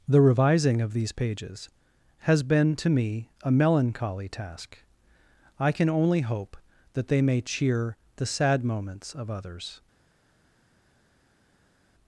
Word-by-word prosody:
The 140 +1 +7
revising 135 -1 +5
of 110 -2 -4
these 115 -3 -2
pages 105 -5 -7 0.5
has 160 -2 +3
been 150 +2 +3
to 170 - -1
me 115 -6 -1
a 135 - -1
melancholy 125 - +2
task. 95 -4 -13 0.8
I 140 +2 +2
can 160 +1 +1
only 165 +2 +2
hope 110 -6 -6 0.4
that 130 - -4
they 140 -2 +2
may 130 -2 +2
cheer 115 -4 -2 0.2
the 130 - -3
sad 135 +1 +1
moments 100 -4 -6
of 120 -7 -10
others. 95 -4 -11
125 Hz, 125 wpm, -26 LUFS, 110-145 Hz, 0.8 s, The